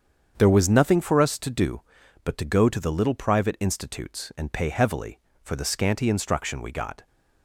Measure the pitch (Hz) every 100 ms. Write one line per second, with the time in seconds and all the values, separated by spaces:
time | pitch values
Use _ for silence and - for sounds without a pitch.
0 | _ _ _ - 101 98 90 113 143 175
1 | - 147 147 - 139 120 80 117 _ _
2 | _ _ - - 73 98 117 110 82 80
3 | 117 123 - 107 107 - 98 - - -
4 | - - - - 76 - 82 - 120 73
5 | 53 - _ _ - 71 71 - 98 107
6 | 117 101 - 76 - 67 58 64 55 -
7 | _ _ _ _